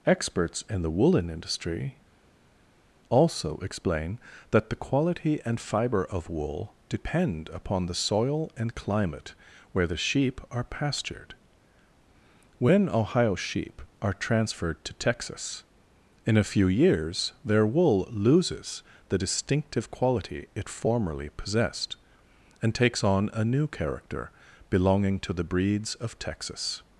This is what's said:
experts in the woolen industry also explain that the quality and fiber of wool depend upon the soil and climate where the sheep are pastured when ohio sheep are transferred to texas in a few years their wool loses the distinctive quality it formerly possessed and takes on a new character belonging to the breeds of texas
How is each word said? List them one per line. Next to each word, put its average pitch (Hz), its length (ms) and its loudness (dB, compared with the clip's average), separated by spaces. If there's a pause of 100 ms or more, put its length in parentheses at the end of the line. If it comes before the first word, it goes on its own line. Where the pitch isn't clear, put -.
experts - 600 0
in 98 180 -4
the 82 80 0
woolen 98 400 4
industry 85 680 -6 (1080)
also 120 480 4
explain 82 640 -2 (320)
that 110 180 4
the - 60 -2
quality 156 720 0
and 117 160 -2
fiber 110 440 0
of 90 240 -6
wool 78 480 -6 (120)
depend 107 600 -2
upon 90 380 -4
the 87 80 -6
soil 135 640 0
and 117 180 -4
climate 98 600 -2 (380)
where 90 140 2
the 85 100 -4
sheep 131 440 0 (100)
are 120 120 -4
pastured - 720 -8 (1200)
when 175 320 6
ohio 110 460 2
sheep - 460 -6 (200)
are 101 120 0
transferred 104 720 -2
to - 100 -10
texas - 720 -4 (600)
in 110 120 4
a 104 120 4
few 98 180 4
years 95 680 2 (100)
their 107 240 2
wool 120 420 2
loses 123 720 2 (260)
the 98 100 0
distinctive 131 720 -2
quality 110 680 -2
it - 140 -8
formerly 85 600 -2
possessed - 680 -4 (680)
and 113 140 0
takes 120 280 2
on 98 300 2
a 110 100 -2
new 135 240 0
character 67 640 -6 (380)
belonging 98 520 2
to - 120 -6
the 85 120 -2
breeds 101 500 0
of - 240 -10
texas - 640 -8 (160)